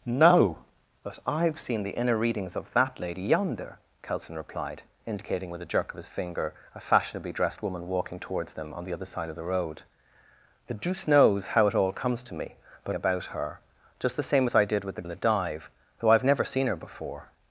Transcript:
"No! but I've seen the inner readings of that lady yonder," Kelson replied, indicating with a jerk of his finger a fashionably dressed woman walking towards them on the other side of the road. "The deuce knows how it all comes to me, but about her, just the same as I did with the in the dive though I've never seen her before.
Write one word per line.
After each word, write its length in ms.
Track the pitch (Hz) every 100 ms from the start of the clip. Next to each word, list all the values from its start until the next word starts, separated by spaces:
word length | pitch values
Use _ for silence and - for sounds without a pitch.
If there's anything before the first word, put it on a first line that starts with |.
"No! 520 | - 127 165 175 101 82 - _ _ _
but 160 | 101 - -
I've 320 | 151 170 151
seen 240 | - 110
the 120 | 101
inner 220 | - 123 113
readings 380 | 117 110 92
of 160 | 98 85
that 260 | 120 131 -
lady 220 | 90 87
yonder," 560 | 98 165 190 113 60 - _ _
Kelson 340 | - 90 -
replied, 460 | 82 76 85 73 76 - _
indicating 460 | - 104 - 92 87
with 100 | 85
a 40 |
jerk 260 | 87 98 85
of 60 | -
his 100 | 85
finger 480 | - 90 85 78 - -
a 60 | -
fashionably 520 | - 104 - 101 90
dressed 300 | - 87 -
woman 260 | 101 92 87
walking 320 | 92 - 92
towards 340 | - 92 82
them 200 | - 78
on 100 | 78
the 100 | 90
other 120 | 85
side 240 | 92 - 82
of 60 |
the 100 | 82
road. 380 | 85 92 82 76 - _ _ _ _ _ _ _
"The 80 | -
deuce 340 | 110 175 180 -
knows 460 | 147 123 101 -
how 140 | 120 104
it 80 |
all 180 | 107 95
comes 300 | - 127 120
to 120 | -
me, 200 | 82 73 - - -
but 120 | -
about 400 | 92 95 92 -
her, 240 | 85 73 87 _ _ _ _
just 180 | 127 -
the 60 |
same 240 | 135 139
as 120 | 127 110
I 100 | 104
did 180 | 104
with 120 | 98 92
the 120 |
in 60 | 85
the 80 | 85
dive 560 | 113 107 87 78 - _ _ _
though 120 | 113
I've 140 | 110
never 200 | 127 139
seen 240 | 113 135 131
her 80 | 85
before. 560 | - - 76 71 - _ _